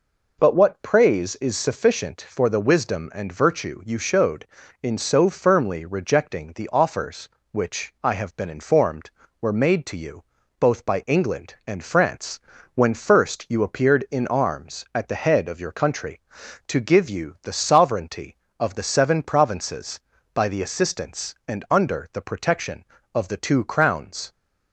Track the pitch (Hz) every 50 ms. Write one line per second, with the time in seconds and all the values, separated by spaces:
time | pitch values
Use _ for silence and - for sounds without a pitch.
0 | _ _ _ _ _ _ _ _ - 147 - 165 202 - - _ - - - 220
1 | 240 180 110 92 87 95 - - 139 131 107 - - 139 - - - 233 226 -
2 | - 80 - - - - - - 127 117 107 107 104 123 165 165 120 - 104 82
3 | 82 - - 98 104 95 90 95 131 170 165 - - 90 69 - 90 104 113 110
4 | - - - 196 160 92 78 76 - _ _ - - - _ _ - 123 113 104
5 | - - - 139 170 196 - - - 180 190 175 127 98 90 80 80 90 98 98
6 | 87 - 139 151 - _ - 87 78 80 82 - 107 - - 131 160 156 - 101
7 | 76 - - - - _ _ _ _ _ - 107 92 82 - - - - _ _
8 | - 127 104 92 107 92 _ - 101 87 78 76 - - 156 156 120 85 78 80
9 | - - _ _ _ _ _ _ - 110 104 107 131 160 190 175 135 - - 87
10 | 80 73 73 85 _ _ _ _ _ _ _ _ - 123 117 - _ - 98 98
11 | - - 139 180 180 117 87 - 85 - - _ _ - 104 90 - - - 170
12 | 180 101 - - - - - - _ _ - - - _ _ - 123 117 110 -
13 | - - 208 170 101 - - - - _ 117 110 104 95 - - 127 135 143 135
14 | 135 _ 147 127 123 - 120 139 131 98 76 69 87 - - - - _ _ 117
15 | 107 - 104 - - 156 160 117 82 85 85 85 87 80 - - 147 151 143 -
16 | - 78 - _ _ _ _ - - - - - _ - - 139 110 110 160 196
17 | 185 123 101 90 80 73 - _ - - 92 - - - 147 156 180 139 117 95
18 | 82 80 - - 71 65 _ _ _ _ _ _ 120 104 - - 95 - - 143
19 | 135 135 165 160 151 - - 147 151 120 101 87 - - - 64 - - - -
20 | _ _ _ _ _ _ _ 113 107 104 98 98 90 - - - 185 180 - -
21 | 82 - - - - - - _ _ - 110 101 - _ 151 190 190 143 87 71
22 | - - _ 101 - - 104 - - - 170 - - - 85 - _ _ _ _
23 | _ _ _ 117 101 92 104 - - - 147 131 104 - - - 156 143 90 76
24 | 67 - - - - - _ _ _ _ _ _ _ _